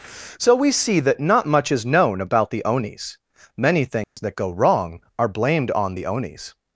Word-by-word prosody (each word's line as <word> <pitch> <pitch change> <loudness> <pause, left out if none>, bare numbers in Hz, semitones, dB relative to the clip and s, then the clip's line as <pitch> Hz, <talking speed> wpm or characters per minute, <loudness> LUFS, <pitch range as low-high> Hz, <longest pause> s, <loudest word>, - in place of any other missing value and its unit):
So 240 0 +6
we 280 +2 +2
see 220 -8 +2
that 135 -2 +1
not 145 - +3
much 150 -1 +1
is 125 -5 -1
known 105 -5 +2
about 95 - +1
the - - -6
Onis. - - -4 0.4
Many 155 +1 +2
things 115 -4 -8
that 105 -2 -7
go 95 - -4
wrong 85 -1 +1 0.2
are 120 - +1
blamed 120 - -1
on 95 -3 -2
the 90 0 -9
Onis. - - -7
120 Hz, 185 wpm, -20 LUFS, 95-155 Hz, 0.4 s, So